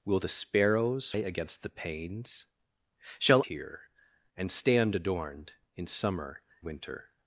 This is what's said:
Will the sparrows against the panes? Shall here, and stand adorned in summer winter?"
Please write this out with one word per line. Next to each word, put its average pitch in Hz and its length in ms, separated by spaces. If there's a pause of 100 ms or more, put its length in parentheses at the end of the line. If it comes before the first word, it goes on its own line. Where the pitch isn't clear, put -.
Will 98 160
the 85 80
sparrows 113 880
against 85 460
the 101 80
panes? 87 760 (760)
Shall 135 240
here, 71 480 (480)
and 92 140
stand 117 440
adorned 82 580 (220)
in 87 120
summer 82 540 (180)
winter?" 78 500 (180)